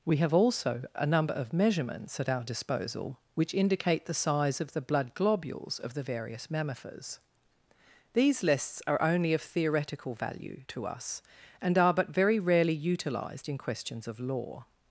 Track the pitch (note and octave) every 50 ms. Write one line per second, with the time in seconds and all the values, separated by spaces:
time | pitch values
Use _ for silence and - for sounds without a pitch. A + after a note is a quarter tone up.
0 | _ E3 E3 C#3 E3+ D3+ D#3 F3 A3 B3 A#3 - - B2+ A#2+ A#2+ B2+ - _ -
1 | C#3+ C#3+ E3 D#3+ D#3 D3+ - - B2+ A2+ - E3 G3+ A3+ G3+ E3+ C3 A#2+ - -
2 | - - - - C3+ C3 C3 B2 A#2+ A#2+ A#2 - - - C3+ B2+ - - - G2
3 | F#2+ A2 C3 _ _ _ _ - D#3+ - - G3 F#3+ G3 F#3+ F#3 - F3+ E3 D#3
4 | _ - D#3 - - D#3+ D3 D3 D3 C#3+ C3+ - D#3+ C#3 - D#3 C3 - D3 C#3+
5 | C3+ A#2+ _ - F#3 G#3 A3 F#3+ D#3 C#3 - - - - - - - A#2+ B2 C#3+
6 | C3 C3+ B2 A#2 A2+ A2+ A2+ A2+ - - D#3+ D#3 D3+ D3 A#2+ - - - - -
7 | - - - - _ _ _ _ _ _ _ _ _ _ _ _ _ _ - _
8 | _ _ _ A#3 C4 C#4+ C#4 - - E3 C#3+ C3+ - - - - - - D3 -
9 | - D#3 E3+ F3 F3 E3 D#3+ D3+ - - - F3 E3 D#3 D3+ D3+ C#3+ - D3+ -
10 | - C#3 A#2 G#2+ A#2 - - - - - - - C3+ - - C3 G#2+ F2 - A#2+
11 | - - - - _ _ - - - - - - - F3+ F3+ F#3 F3 F3+ E3+ F#3
12 | - - D3 F#3 F#3+ G3+ A3+ A3 F3+ F3 F3 E3+ E3 E3+ D#3+ D3+ D3 F3 F3+ -
13 | - D3+ B2 - - - - - - - C#3+ C3+ - - A2 - - - A#2+ A#2
14 | A2 A#2+ A2 A2+ B2+ B2+ C3+ B2 A2 - C2+ C3+ B2 _ _ _ _ _